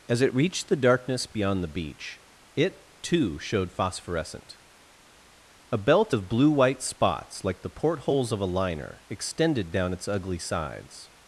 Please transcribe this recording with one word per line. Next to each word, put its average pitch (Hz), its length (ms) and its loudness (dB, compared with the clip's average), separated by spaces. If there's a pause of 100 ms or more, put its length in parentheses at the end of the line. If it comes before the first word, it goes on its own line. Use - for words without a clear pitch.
As 120 120 2
it 131 120 4
reached 143 340 0
the 196 80 2
darkness 127 520 2
beyond 98 360 0
the 85 40 -4
beach 76 540 -8 (340)
it, - 460 -2
too, 113 380 0
showed 92 320 -2
phosphorescent. - 880 -6 (1120)
A 123 60 0
belt 156 360 4
of 98 180 0
blue 127 220 4
white 135 300 4
spots - 640 -2
like 95 160 -2
the 92 80 -8
portholes 143 640 0
of 101 80 -2
a 98 60 0
liner 87 600 -4
extended 117 640 -2
down 92 220 0
its - 160 -8
ugly 92 300 -4
sides. 71 720 -8 (160)